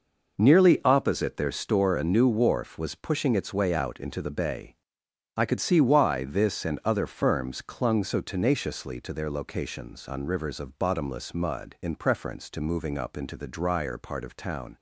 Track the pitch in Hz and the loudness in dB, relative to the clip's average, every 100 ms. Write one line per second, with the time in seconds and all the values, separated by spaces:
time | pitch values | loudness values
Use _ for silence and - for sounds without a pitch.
0 | _ _ _ - 113 175 185 151 120 135 | _ _ _ 4 8 10 8 6 6 4
1 | 123 85 71 - 73 - - 104 98 78 | 2 0 -2 0 -2 -2 0 2 2 2
2 | 78 104 127 110 117 65 - - 80 - | 2 4 4 4 2 2 -4 -6 -8 -8
3 | - 151 143 107 - 98 95 82 65 - | -4 -2 2 0 0 -2 0 0 -2 -6
4 | 71 92 76 76 80 62 55 _ _ _ | -6 -4 -4 -2 -2 -4 -10 _ _ _
5 | _ _ _ - 113 113 - 175 123 147 | _ _ _ -4 -2 -2 2 4 6 6
6 | 101 65 67 82 104 - 82 76 107 104 | 4 0 -2 0 0 0 -4 -2 0 0
7 | 82 - 135 76 65 - - - 123 110 | -2 0 0 0 -2 -8 -14 -4 0 0
8 | 95 101 - 92 110 143 - - - 62 | 0 -4 -2 0 0 0 -2 -6 -8 -8
9 | - 76 78 73 69 - 69 - 58 - | -8 -4 -4 -4 -6 -6 -6 -8 -12 -14
10 | - 67 71 90 76 69 69 - 92 85 | -10 -6 -2 -2 -4 -6 -10 -2 -2 0
11 | 69 60 - 85 85 60 53 - 87 78 | -4 -6 -6 -4 -4 -4 -10 -8 -6 -2
12 | 135 117 65 53 - - 78 85 76 71 | -2 -2 -4 -10 -10 -6 -2 -2 -2 -4
13 | 62 73 67 65 71 80 87 87 71 58 | -6 -6 -8 -8 -10 -4 -2 -2 -4 -8
14 | - 67 62 - 95 76 58 57 | -8 -8 -8 -10 -6 -6 -8 -14